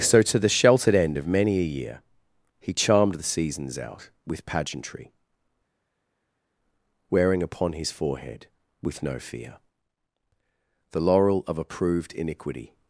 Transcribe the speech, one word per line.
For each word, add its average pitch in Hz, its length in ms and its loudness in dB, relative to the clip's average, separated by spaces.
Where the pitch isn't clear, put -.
So 113 220 6
to 117 160 0
the 104 100 2
sheltered 123 460 6
end 80 220 2
of 71 100 -6
many 95 340 2
a - 20 0
year 67 400 -6
He - 140 -8
charmed 104 440 4
the 73 60 -12
seasons 71 560 -4
out - 320 -14
with - 200 -8
pageantry. - 680 -8
Wearing 92 320 2
upon 85 320 -4
his 78 180 -8
forehead, 65 560 -8
with - 200 -6
no 67 180 -6
fear. 60 380 -14
The 82 80 -2
laurel 95 480 2
of 80 100 -4
approved 87 560 -2
iniquity. 71 600 -8